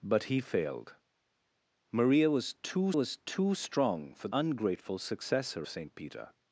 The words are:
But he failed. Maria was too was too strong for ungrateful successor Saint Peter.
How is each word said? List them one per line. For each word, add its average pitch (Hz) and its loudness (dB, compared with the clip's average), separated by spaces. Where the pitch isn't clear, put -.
But 107 2
he 131 0
failed. 71 -4
Maria 135 6
was 131 0
too 190 0
was 135 0
too 98 2
strong 90 0
for - -8
ungrateful 107 0
successor 117 -4
Saint 80 -10
Peter. 57 -12